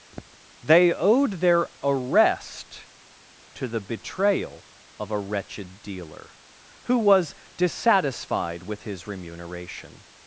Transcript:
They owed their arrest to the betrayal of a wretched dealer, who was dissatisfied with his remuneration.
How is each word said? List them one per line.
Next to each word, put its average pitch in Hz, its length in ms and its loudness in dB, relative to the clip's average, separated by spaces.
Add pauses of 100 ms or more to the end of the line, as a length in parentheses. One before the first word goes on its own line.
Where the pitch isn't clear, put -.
(640)
They 170 300 6
owed 208 400 2
their 170 360 2 (140)
arrest 139 1040 0 (680)
to 131 140 -6
the 110 120 -2
betrayal 104 880 -2 (300)
of 101 120 -6
a 104 80 0
wretched 98 640 -8
dealer, 82 540 -12 (500)
who 247 140 2
was 196 360 4 (200)
dissatisfied 131 1080 0
with 101 200 -6
his 98 260 -8
remuneration. 87 1000 -10 (200)